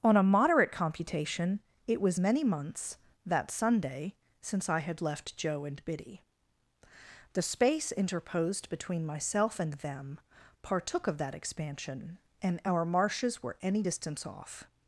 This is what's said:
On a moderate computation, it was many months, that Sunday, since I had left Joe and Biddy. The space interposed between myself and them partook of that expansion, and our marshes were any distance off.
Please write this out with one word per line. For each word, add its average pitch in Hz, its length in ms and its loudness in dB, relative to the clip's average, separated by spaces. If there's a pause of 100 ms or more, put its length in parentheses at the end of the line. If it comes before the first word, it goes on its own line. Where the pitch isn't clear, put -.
On 220 140 10
a 196 60 8
moderate 220 480 6
computation, 170 880 -2 (280)
it 226 140 2
was 185 180 4
many 214 260 4
months, 151 540 -2 (280)
that 165 260 0
Sunday, 180 640 0 (260)
since - 280 -4
I 160 100 2
had 160 220 -4
left 151 340 -4
Joe 147 300 -4
and 143 180 -8
Biddy. - 380 -8 (1120)
The 185 80 2
space 294 500 2
interposed 180 760 -2
between 165 360 -4
myself 180 540 -2
and 160 140 -2
them 139 460 -10 (420)
partook - 460 -2
of 156 100 -2
that 139 180 -4
expansion, 147 840 -8 (240)
and 180 220 0
our 175 220 2
marshes 202 580 2
were - 180 -8
any 202 220 0
distance 170 480 -4
off. - 420 -12 (200)